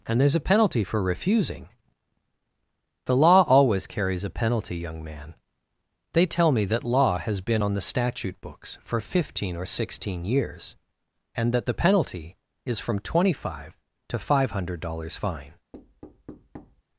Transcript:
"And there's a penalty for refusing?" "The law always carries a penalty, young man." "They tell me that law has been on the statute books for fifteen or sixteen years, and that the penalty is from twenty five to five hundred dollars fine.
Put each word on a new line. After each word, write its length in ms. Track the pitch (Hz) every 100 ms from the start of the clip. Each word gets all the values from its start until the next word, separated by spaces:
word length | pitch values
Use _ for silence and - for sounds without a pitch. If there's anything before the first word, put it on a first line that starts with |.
"And 140 | - 117
there's 160 | 139
a 140 | 156 -
penalty 340 | 208 220 120
for 200 | 101 110
refusing?" 640 | 92 90 - 226 120 78 - _ _ _ _ _ _ _ _ _ _ _ _ _
"The 100 | -
law 280 | 127 160 190
always 420 | - 135 135 98
carries 380 | - - 95 90
a 80 | 95
penalty, 460 | - 113 117 - 87
young 260 | 82 80
man." 320 | 78 78 78 - _ _ _ _ _ _ _
"They 120 | 165
tell 260 | 180 - 165
me 140 | 123
that 180 | 98 117
law 360 | 120 127 127 87
has 200 | - 98
been 240 | 92 110
on 120 | 101
the 80 | 101
statute 600 | - - 123 - 98 -
books 380 | - - - -
for 180 | - 117
fifteen 560 | - 185 165 - 98 85
or 80 |
sixteen 600 | 92 - 92 - 104 90
years, 520 | 87 135 87 82 - - _ _ _ _ _
and 180 | - 117
that 120 | 120
the 100 | 117
penalty 640 | 113 170 202 - 90 85 - _ _
is 140 | - 117
from 220 | - 104
twenty 320 | - 165 190
five 440 | 156 98 78 - _ _ _ _
to 120 | 110
five 320 | - 143 135
hundred 280 | 101 90 87
dollars 380 | 82 82 80
fine. 400 | - 101 78 69 - _ - - _ - _ - - _ - - _ _